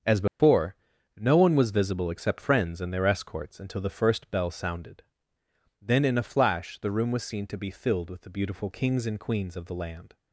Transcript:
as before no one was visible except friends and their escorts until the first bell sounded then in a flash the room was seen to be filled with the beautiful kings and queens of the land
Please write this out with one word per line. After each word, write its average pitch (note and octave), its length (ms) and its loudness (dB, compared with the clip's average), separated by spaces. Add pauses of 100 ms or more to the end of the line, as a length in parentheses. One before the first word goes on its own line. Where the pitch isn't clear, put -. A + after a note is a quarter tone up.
as G#2+ 160 2
before G2 540 4 (400)
no B2 220 2
one F3+ 180 6
was B2 160 4
visible F#2+ 380 0
except - 320 -4
friends F#2 440 0
and F2+ 140 -4
their F#2 120 0
escorts - 540 -2
until F#2+ 220 -8
the G2 80 -4
first - 400 0
bell F2+ 200 -2
sounded E2+ 540 -10 (800)
then A#2+ 240 2
in B2+ 100 0
a A#2+ 60 2
flash G2 560 0
the G#2 140 -4
room A2+ 200 0
was A#2+ 120 -2
seen G2+ 240 -6
to G2+ 100 -8
be F#2+ 120 -6
filled F2+ 400 -2
with F2+ 120 -12
the F2+ 80 -18
beautiful G2 400 -4
kings B2+ 360 -2
and G#2+ 140 -4
queens G2 360 -4
of F2 100 -8
the F2+ 80 -8
land F2 400 -8 (180)